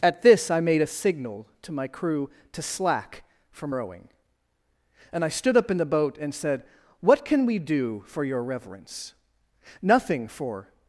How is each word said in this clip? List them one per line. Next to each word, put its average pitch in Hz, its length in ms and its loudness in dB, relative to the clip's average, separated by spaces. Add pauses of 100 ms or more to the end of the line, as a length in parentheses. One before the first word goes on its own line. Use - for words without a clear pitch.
At 175 180 2
this 226 280 8
I 165 100 2
made 165 220 2
a 151 60 2
signal 120 600 -4 (140)
to - 100 -14
my 139 160 -6
crew 147 420 -4 (240)
to - 80 -10
slack 156 640 -4 (280)
from 143 240 -8
rowing; 95 340 -8 (1040)
and 165 140 -2
I 156 40 -2
stood 247 280 2
up 226 120 4
in 190 60 2
the 170 100 2
boat, 147 320 0
and 147 160 -6
said, 139 300 -4 (380)
"What 254 240 4
can 277 200 2
we 220 140 -2
do 131 460 -2
for - 180 -6
your 131 180 -4
Reverence?" 113 720 -12 (680)
"Nothing 180 480 2
for 107 400 -10 (180)